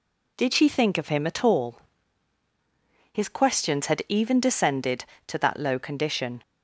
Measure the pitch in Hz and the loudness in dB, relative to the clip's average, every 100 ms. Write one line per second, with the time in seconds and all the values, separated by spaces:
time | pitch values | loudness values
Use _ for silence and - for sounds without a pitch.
0 | _ _ _ - 247 - 302 - 220 165 | _ _ _ -4 -2 4 2 4 2 0
1 | - 147 156 - 247 170 120 - _ _ | -2 -2 -2 2 2 4 0 -10 _ _
2 | _ _ _ _ _ _ _ _ _ _ | _ _ _ _ _ _ _ _ _ _
3 | _ - 202 - 269 - - 143 - 156 | _ -6 -6 2 2 2 -2 -2 0 -2
4 | - 208 220 254 - - 165 135 127 127 | 0 -2 2 2 2 0 0 0 -2 -6
5 | - - - 156 139 - 143 131 - 139 | -10 -20 -10 -2 -2 0 -2 -2 -4 -6
6 | 151 - 123 120 _ _ | -4 -4 -6 -10 _ _